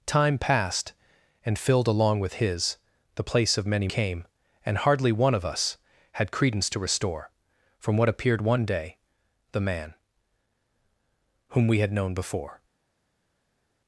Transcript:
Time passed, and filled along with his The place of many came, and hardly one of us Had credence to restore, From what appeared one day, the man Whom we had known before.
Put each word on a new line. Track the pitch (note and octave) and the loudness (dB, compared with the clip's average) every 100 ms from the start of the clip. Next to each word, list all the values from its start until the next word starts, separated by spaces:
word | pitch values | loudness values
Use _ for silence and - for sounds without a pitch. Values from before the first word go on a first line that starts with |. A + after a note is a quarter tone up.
Time | - D3 D3 C#3 | 0 2 2 0
passed, | - C3 F#2+ - - _ _ _ _ _ | 2 0 0 -4 -8 _ _ _ _ _
and | A#2 G#2+ | -4 -2
filled | - B2+ A#2+ | 2 4 4
along | G#2+ A2 G#2+ | 2 2 2
with | F#2+ | -2
his | - G#2+ F2 - - _ _ _ | -2 -2 0 -4 -6 _ _ _
The | - | -10
place | - A#2+ A2 - | 0 0 2 0
of | G2+ | 0
many | G#2 G2 | 0 0
came, | - G2+ F2 - _ _ _ - | -2 -2 -4 -10 _ _ _ -4
and | G2+ | 0
hardly | C#3+ C#3+ C3 | 2 4 2
one | A2 C3+ | 4 2
of | A2+ | 2
us | E2+ C#2+ - - _ _ _ | -2 -4 -6 -6 _ _ _
Had | - G#2 | -6 -4
credence | - C3+ G#2+ - | 0 0 0 -4
to | G#2 | -4
restore, | F#2 - G2+ D#2 - _ _ _ _ _ | -4 -2 -2 -6 -12 _ _ _ _ _
From | - G#2+ | 0 2
what | A#2 | 2
appeared | G#2+ B2+ A2 | 2 0 2
one | G#2 B2 | 2 0
day, | G#2+ F2+ D#2+ _ _ _ _ _ _ | 0 -2 -4 _ _ _ _ _ _
the | G#2+ | -4
man | G2 F2 D#2 - _ _ _ _ _ _ _ _ _ _ _ _ _ _ _ | -2 -4 -8 -16 _ _ _ _ _ _ _ _ _ _ _ _ _ _ _
Whom | C3 A2+ | 2 4
we | A2 | 4
had | G#2 | 2
known | G#2 F#2+ | 0 -2
before. | F#2 - F#2 D2 - _ _ _ _ _ _ _ _ _ _ _ _ | -4 -4 -6 -8 -16 _ _ _ _ _ _ _ _ _ _ _ _